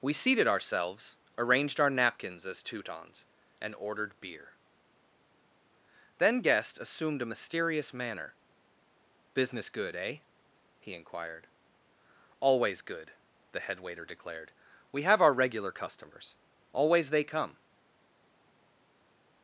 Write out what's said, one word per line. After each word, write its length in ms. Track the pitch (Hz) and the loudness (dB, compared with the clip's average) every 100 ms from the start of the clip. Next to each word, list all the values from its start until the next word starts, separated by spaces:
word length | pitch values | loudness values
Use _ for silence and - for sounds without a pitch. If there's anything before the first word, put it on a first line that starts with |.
We 120 | 135 | -2
seated 340 | 147 254 262 120 | 0 2 4 4
ourselves, 680 | 98 - 98 87 101 - - _ - | 2 0 -2 -2 -6 -16 -20 _ -4
arranged 420 | 120 127 143 - | 2 2 2 0
our 120 | 143 | 2
napkins 560 | 131 123 - 98 90 95 | 4 2 0 -10 -10 -10
as 160 | 90 | -10
Teutons, 640 | - 110 92 82 82 85 - _ _ _ | -10 -10 -10 -12 -14 -20 -20 _ _ _
and 140 | 110 | -10
ordered 400 | 107 104 107 107 - | -8 -6 -4 -6 -8
beer. 340 | 90 80 - _ _ _ _ _ _ _ _ _ _ _ _ _ _ _ _ - | -14 -14 -18 _ _ _ _ _ _ _ _ _ _ _ _ _ _ _ _ 4
Then 240 | 190 247 | 4 6
Guest 400 | 165 110 - - | 4 4 2 -10
assumed 420 | - - 156 143 | -12 -4 -4 -2
a 60 | 117 | -4
mysterious 680 | 110 - 165 165 156 135 | -6 -6 -2 0 -2 -4
manner. 440 | 123 123 95 76 _ _ _ _ _ _ _ _ _ _ | -8 -6 -6 -10 _ _ _ _ _ _ _ _ _ _
"Business 360 | - 127 120 - | -2 -2 -2 -8
good, 280 | 113 95 87 | -6 -6 -4
eh?" 220 | 98 151 _ _ _ _ _ _ | -6 -8 _ _ _ _ _ _
he 160 | - | -16
inquired. 540 | 87 82 85 82 82 - _ _ _ _ _ _ _ _ _ | -14 -10 -10 -10 -12 -20 _ _ _ _ _ _ _ _ _
"Always 420 | 135 131 113 92 | 4 4 2 -2
good," 300 | - 87 78 - _ _ _ | -10 -10 -12 -20 _ _ _
the 80 | - | -8
head 220 | - 92 | -6 -6
waiter 240 | 90 85 | -8 -10
declared. 480 | 82 85 87 82 80 _ - - _ | -12 -12 -10 -12 -14 _ -20 -20 _
"We 100 | 139 | -2
have 180 | 160 202 | 4 8
our 120 | 165 | 8
regular 400 | 127 131 113 98 | 8 2 2 -6
customers. 640 | - 90 - 76 - - - _ _ _ | -6 -10 -10 -20 -18 -20 -20 _ _ _
Always 380 | - 151 170 143 | 0 4 4 4
they 140 | 151 | 0
come!" 340 | 147 156 101 - _ _ _ _ _ _ _ _ _ _ _ _ _ _ _ _ _ _ | 0 -4 -4 -8 _ _ _ _ _ _ _ _ _ _ _ _ _ _ _ _ _ _